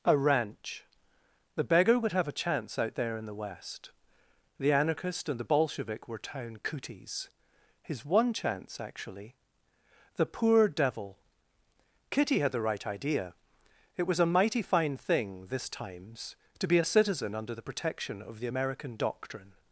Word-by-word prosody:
A -, -, +6 dB
ranch. 135 Hz, -7 st, 0 dB, 0.7 s
The -, -, +1 dB
beggar 185 Hz, +9 st, +6 dB
would 220 Hz, -3 st, 0 dB
have 180 Hz, -3 st, +1 dB
a 145 Hz, -, -5 dB
chance -, -, -2 dB
out -, -, -1 dB
there 115 Hz, -1 st, -2 dB
in 110 Hz, 0 st, -9 dB
the 105 Hz, -, -9 dB
West. 105 Hz, -4 st, -9 dB, 0.7 s
The 140 Hz, +2 st, +4 dB
anarchist 160 Hz, +4 st, +1 dB
and 135 Hz, -5 st, -2 dB
the 120 Hz, -, -5 dB
Bolshevik 145 Hz, -8 st, 0 dB
were 115 Hz, -2 st, -6 dB
town 115 Hz, 0 st, -9 dB
cooties. 125 Hz, -9 st, -6 dB, 0.5 s
His 115 Hz, -, -7 dB
one 220 Hz, +10 st, +4 dB
chance, 100 Hz, -, -4 dB
actually. 100 Hz, +6 st, -10 dB, 0.8 s
The -, -, +4 dB
poor 225 Hz, -1 st, +5 dB
devil! 130 Hz, -, -1 dB, 0.9 s
Kitty 290 Hz, 0 st, +3 dB
had 140 Hz, -2 st, +2 dB
the 120 Hz, -3 st, -1 dB
right 110 Hz, -2 st, -1 dB
idea. 100 Hz, -, -2 dB, 0.6 s
It 175 Hz, -, -1 dB
was 180 Hz, -1 st, +1 dB
a 175 Hz, -, +7 dB
mighty 195 Hz, +7 st, +3 dB
fine 160 Hz, -7 st, +2 dB
thing, 95 Hz, -7 st, -1 dB
this 130 Hz, -1 st, -3 dB
times, 95 Hz, +5 st, -10 dB, 0.2 s
to -, -, 0 dB
be 175 Hz, +1 st, +7 dB
a 165 Hz, -, +3 dB
citizen 195 Hz, -, +3 dB
under 110 Hz, +2 st, -5 dB
the 115 Hz, -, -11 dB
protection 100 Hz, -, -5 dB
of 110 Hz, 0 st, -13 dB
the 120 Hz, -, -3 dB
American 130 Hz, 0 st, -3 dB
doctrine. 95 Hz, +1 st, -5 dB
135 Hz, 160 wpm, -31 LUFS, 110-170 Hz, 0.9 s, a